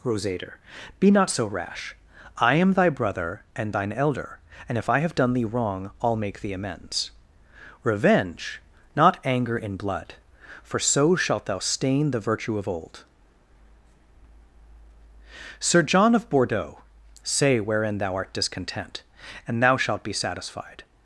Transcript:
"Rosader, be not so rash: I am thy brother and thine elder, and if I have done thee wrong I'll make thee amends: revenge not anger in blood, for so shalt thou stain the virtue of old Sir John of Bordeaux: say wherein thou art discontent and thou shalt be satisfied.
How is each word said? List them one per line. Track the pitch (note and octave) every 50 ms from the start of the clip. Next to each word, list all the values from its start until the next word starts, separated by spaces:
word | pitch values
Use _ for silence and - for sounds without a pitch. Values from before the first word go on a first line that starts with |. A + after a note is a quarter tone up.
| -
"Rosader, | C3 A2 G#2 F#2+ G2+ F2+ F2 - - - - _ - - - - - - -
be | F#3+ G3+
not | G3+ G3+ F#3+ -
so | - - A#2
rash: | G2+ G2+ F2+ E2+ - - - - - - _ _ _ - - - - - -
I | A#2+ A#2 C3+
am | D#3+ F#3 F#3+ F#3+
thy | F#3+ F3+ F3
brother | C#3 B2 A#2+ G2+ F#2+ F2 E2+ E2 G2 - _ _ _
and | - A2 G#2+
thine | G2+ G#2 G2 G2+
elder, | G#2+ A#2+ C#3 D3+ C3 - - - - - _ _ - - -
and | - B2+
if | A2+ - -
I | A#2+
have | C#3 D#3+ E3+ -
done | - C3 B2 B2
thee | B2+ A#2
wrong | G#2 A2 B2 A#2+ G#2 F#2+ F#2+ F#2+ G2+ - -
I'll | - A#2+ A#2
make | A2 G#2+ G2+ F#2+ -
thee | - G#2 F#2+
amends: | F#2 G2+ G2 E2+ - - - - - - - _ - _ _ _ _ _ _ - - - - - _ -
revenge | A#2+ G#2+ G2+ B2 F#3+ A3+ E3 G2+ F2 E2 - - - - - _ _ _ _ _ _ _
not | C#3 D#3 F3+ F#3 - -
anger | C3+ B2+ B2 B2 A2+ A#2 A2+
in | - G#2 G2
blood, | F2+ G2+ G2 F#2+ E2 - - - - _ _ - _ - - - - -
for | - - A#2
so | - - - C#3+ C#3+ E3 F#3
shalt | D3+ - - A#2+ G#2 -
thou | - G2 F#2
stain | - - - - C#3+ C3+ C3+ C#3 D3+ D3+
the | B2 A2+
virtue | G2 A#2 A2 G#2+ - - A2
of | G#2 G2
old | A2 F2+ E2 D#2+ - - - - _ _ _ _ _ _ _ _ _ _ _ - _ _ _ _ _ _ _ _ _ _ - - - - - - _ _ - - - - - - - - - - - - - - - - - - - - -
Sir | - - - F3 D#3+
John | - - F#3 G3+ A#3 A#3
of | A#3 - -
Bordeaux: | C#3+ C3+ B2 A#2 A#2+ G2+ D#2+ - - - - _ _ - - - - -
say | _ - - - D3 C#3 C3 A2+
wherein | G2 G#2+ G#2+ G#2+ A2 G#2+ G#2 G2+
thou | G2+ F#2+ F#2
art | F#2+ F#2 - -
discontent | G#2 F#2+ - - F#2+ F2+ - - G#2+ F#2 - - - _ _ _ - - - - - -
and | - A#2 A#2
thou | B2+ B2+ C3
shalt | A#2+ - - G#2+ G2
be | _ A2 F#2+
satisfied. | - - G2+ F2+ - - - - G2+ - - - - - _ _ _ _